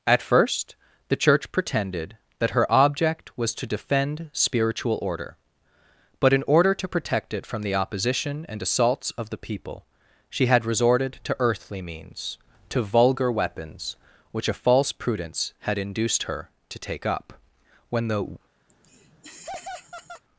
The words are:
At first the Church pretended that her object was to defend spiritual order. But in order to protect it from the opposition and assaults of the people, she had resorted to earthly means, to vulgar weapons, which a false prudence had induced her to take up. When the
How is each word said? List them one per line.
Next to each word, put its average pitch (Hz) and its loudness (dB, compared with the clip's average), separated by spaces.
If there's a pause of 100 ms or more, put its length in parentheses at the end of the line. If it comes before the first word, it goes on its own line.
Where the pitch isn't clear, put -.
At 120 4
first - 2 (340)
the 135 2
Church 147 2
pretended 98 -4 (220)
that 117 0
her 117 2
object 147 2
was 117 -2
to - -8
defend 143 -2
spiritual 113 0
order. 90 -6 (840)
But 135 6
in 135 2
order 175 4
to 190 -6
protect - -2
it 98 -4
from 110 -6
the 101 0
opposition 120 -2
and 107 -8
assaults 120 0
of 110 -8
the 110 -6
people, - -8 (440)
she - 0
had 120 4
resorted 120 2
to 135 -2
earthly 117 -2
means, 85 -12 (300)
to 131 0
vulgar 120 4
weapons, 85 -4 (340)
which - -4
a 107 0
false 127 4
prudence 87 -4
had 104 -2
induced 101 -2
her 80 -6 (200)
to - -12
take - -10
up. - -4 (500)
When 117 -2
the 104 -4 (2000)